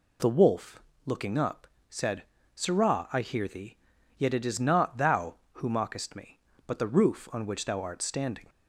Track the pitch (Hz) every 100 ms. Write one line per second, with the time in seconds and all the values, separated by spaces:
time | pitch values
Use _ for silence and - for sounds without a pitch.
0 | _ _ 120 131 175 90 - - _ _
1 | - 120 104 123 127 - - _ _ -
2 | 113 95 - _ _ - - 180 220 104
3 | 85 131 113 117 98 92 101 _ _ _
4 | _ _ 131 127 120 107 127 175 - 117
5 | 147 117 85 - _ - 127 113 104 104
6 | - 101 - _ _ _ - 120 110 147
7 | 196 - - 117 104 101 - 98 92 87
8 | - 139 135 107 - _